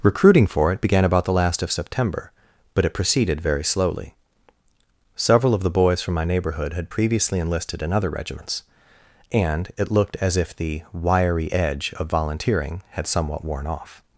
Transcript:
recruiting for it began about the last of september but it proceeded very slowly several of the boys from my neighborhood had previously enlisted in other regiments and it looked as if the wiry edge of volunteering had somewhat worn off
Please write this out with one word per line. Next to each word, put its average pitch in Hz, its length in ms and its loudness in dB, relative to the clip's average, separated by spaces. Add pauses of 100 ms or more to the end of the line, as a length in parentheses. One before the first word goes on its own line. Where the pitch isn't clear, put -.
recruiting 165 440 6
for 78 240 2
it 95 100 -4
began 95 240 4
about 90 200 2
the 95 80 0
last 87 280 0
of 87 100 -4
september - 600 -4 (420)
but 90 120 2
it - 80 -2
proceeded 92 460 0
very 73 240 0
slowly 87 500 -2 (1000)
several 120 380 4
of 98 80 0
the 92 80 2
boys 90 320 4
from 90 140 -2
my 80 100 -2
neighborhood 80 480 -2
had 85 160 -8
previously 110 540 -2
enlisted 82 420 -4
in 82 100 -4
other 101 160 0
regiments - 540 -8 (720)
and 87 440 0
it 95 140 -2
looked 104 300 2
as 92 160 0
if 87 180 -2
the 80 280 -4 (100)
wiry 87 580 0
edge 73 480 -2
of 82 80 -4
volunteering 78 840 -2
had - 180 -8
somewhat 76 360 -4
worn 73 220 -4
off - 340 -10 (160)